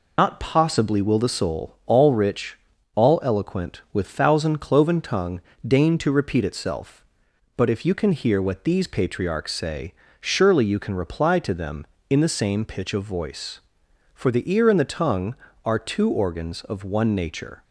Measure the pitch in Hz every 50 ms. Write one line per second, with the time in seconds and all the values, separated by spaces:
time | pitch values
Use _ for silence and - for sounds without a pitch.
0 | _ _ _ - 185 - - - - - - 160 160 156 - - 113 104 107 101
1 | 98 104 107 110 120 117 - - 104 85 80 82 - - _ _ _ - 113 127
2 | 147 151 127 107 101 101 - - - - - _ _ _ _ _ _ _ _ 107
3 | 113 135 160 180 - 131 110 104 95 - - 98 85 - - - _ _ - 104
4 | 92 - - - 139 147 151 151 151 160 151 147 - - 131 143 156 160 175 165
5 | - - 123 98 87 87 90 90 _ _ _ _ - 117 139 135 151 160 165 156
6 | - 151 139 143 139 - - 127 98 90 - - - 95 76 55 53 - - _
7 | _ _ _ _ _ _ _ _ _ _ _ - 123 117 117 - - 160 190 -
8 | - 208 175 - - 120 104 98 95 95 90 - _ 156 175 190 180 - - -
9 | 92 85 - - 95 85 80 76 - - - - - 80 78 69 65 - _ _
10 | _ _ _ _ - - - - 185 202 190 147 113 101 101 101 - - 98 90
11 | 87 - - - 147 165 180 180 - - 95 82 85 73 78 73 - _ _ _
12 | _ _ 139 143 156 165 - - 113 101 101 104 110 - - - 92 - - 101
13 | 98 110 95 87 80 67 - - - - - - _ _ _ _ _ _ _ _
14 | _ _ _ - - 131 117 123 - 160 185 220 233 226 208 175 135 - - -
15 | 170 147 104 92 90 104 131 - - - _ _ _ 113 110 110 - - - -
16 | 208 226 - 117 101 90 82 85 82 82 85 - - - 104 98 101 95 98 107
17 | 113 113 104 95 85 80 - - - - - - _ _